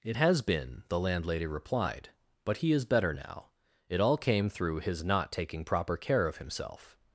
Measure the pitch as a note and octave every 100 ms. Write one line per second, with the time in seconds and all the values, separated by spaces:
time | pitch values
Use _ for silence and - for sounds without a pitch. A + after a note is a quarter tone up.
0 | A2 A2+ D#3+ F3 G#2+ E2 B1+ A1 - F2
1 | F#2 F2+ E2 E2 D#2+ D2+ - B2+ F#2+ -
2 | - _ _ _ - A2 E3 D3+ A#2+ A#2+
3 | F#2 C#2+ - - - _ _ _ _ F2+
4 | A2 D3 - G#2 G#2 - E2+ D#2+ G2 E2+
5 | E2 G2 D2+ - E2+ E2 E2+ E2+ F2 E2+
6 | - C3 E2 - D#2 - - G1+ - _
7 | _